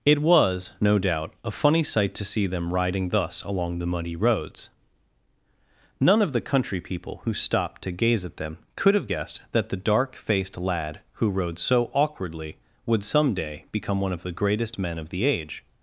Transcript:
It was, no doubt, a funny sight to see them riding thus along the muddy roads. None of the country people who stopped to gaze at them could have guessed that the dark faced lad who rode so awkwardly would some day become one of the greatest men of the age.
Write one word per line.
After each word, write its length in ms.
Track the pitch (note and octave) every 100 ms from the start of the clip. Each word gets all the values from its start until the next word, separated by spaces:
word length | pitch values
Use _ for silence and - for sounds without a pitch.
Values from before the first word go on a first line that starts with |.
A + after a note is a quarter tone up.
It 200 | - D3
was, 480 | D3+ E3+ G2+ F#2 - -
no 160 | G#2 G#2
doubt, 380 | F#2 D#2+ E2 _
a 60 | -
funny 320 | - D3 E3
sight 320 | D#3 A2+ G2+
to 100 | -
see 220 | G#2 A2 F#2+
them 260 | F2+ E2+
riding 360 | F2+ F2+ F#2+ F#2
thus 340 | G#2 E2 -
along 340 | - G2 F2 F2
the 80 |
muddy 300 | F2 F2 E2+
roads. 560 | E2+ A2+ G2 D#2 - - _ _ _ _ _ _ _ _ _ _ _ _ _
None 240 | C#3+ G#3+
of 100 | F#3
the 80 | B2+
country 400 | - C3+ B2+ F#2
people 400 | - F2 - D#2
who 120 | -
stopped 480 | G#2 - G#2+ E2+ -
to 80 | G2
gaze 340 | F2+ A2+ A2+
at 120 | F2 -
them 200 | D#2 D#2+ _
could 200 | - G3
have 120 | G3
guessed 380 | A#2+ D#2+ D#2 - -
that 200 | A#2 G#2+
the 60 | F#2
dark 380 | G#2+ G#2+ C3+
faced 420 | - - G2 F#2+ -
lad 440 | F#2 F2 D#2 - _
who 140 | - A2
rode 300 | F#2+ F2 E2+
so 320 | - B2 A#2+
awkwardly 680 | C#3 D3 - F2+ D#2+ D#2 - _ _ -
would 160 | A2+
some 320 | - D3 D3+
day 300 | F#2 D#2 D2+ -
become 260 | G#2+ - G2
one 140 | G2
of 100 | F2
the 80 | F#2
greatest 480 | F2 G2+ G#2+ A2+ -
men 200 | F2+ E2
of 100 | D#2
the 160 | F#2
age. 400 | B2 G#2 D#2 - _ _